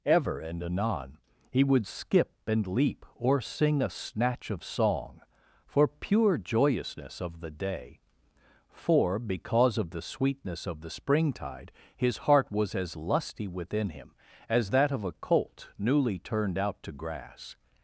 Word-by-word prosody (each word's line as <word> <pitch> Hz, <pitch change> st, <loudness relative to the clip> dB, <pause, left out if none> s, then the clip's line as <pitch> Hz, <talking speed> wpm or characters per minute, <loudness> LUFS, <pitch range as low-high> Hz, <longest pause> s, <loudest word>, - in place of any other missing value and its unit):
Ever -, -, +4 dB
and 85 Hz, +2 st, -6 dB
anon 85 Hz, -6 st, -2 dB, 0.3 s
he 135 Hz, -, +5 dB
would 135 Hz, -5 st, +4 dB
skip 90 Hz, -, +1 dB, 0.2 s
and 110 Hz, -1 st, +2 dB
leap 120 Hz, +10 st, 0 dB
or 130 Hz, +4 st, +2 dB
sing 150 Hz, +3 st, +1 dB
a -, -, 0 dB
snatch 125 Hz, +2 st, -2 dB
of 100 Hz, -6 st, -5 dB
song, -, -, -1 dB, 0.5 s
for 145 Hz, +1 st, +5 dB
pure 200 Hz, +4 st, +2 dB
joyousness 130 Hz, +3 st, 0 dB
of 85 Hz, -2 st, -6 dB
the 80 Hz, -1 st, -8 dB
day; 75 Hz, -5 st, -6 dB, 0.7 s
for, 90 Hz, +3 st, +2 dB
because 115 Hz, +3 st, +2 dB
of 85 Hz, -, -1 dB
the 85 Hz, -1 st, -6 dB
sweetness 130 Hz, -, -3 dB
of 85 Hz, -4 st, -5 dB
the 80 Hz, -, -10 dB
springtide, 145 Hz, -, -1 dB, 0.2 s
his 125 Hz, -1 st, -1 dB
heart 145 Hz, -2 st, +6 dB
was 105 Hz, -1 st, -1 dB
as 90 Hz, -2 st, -3 dB
lusty 105 Hz, -, -2 dB
within 95 Hz, +3 st, -3 dB
him 70 Hz, -6 st, -15 dB, 0.3 s
as 115 Hz, -3 st, +2 dB
that 140 Hz, +4 st, +5 dB
of 135 Hz, -7 st, -3 dB
a 90 Hz, -, -3 dB
colt -, -, -1 dB
newly 120 Hz, -2 st, +2 dB
turned 105 Hz, +1 st, -2 dB
out 100 Hz, +1 st, -2 dB
to -, -, -9 dB
grass. 80 Hz, +2 st, -9 dB
105 Hz, 150 wpm, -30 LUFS, 85-135 Hz, 0.7 s, heart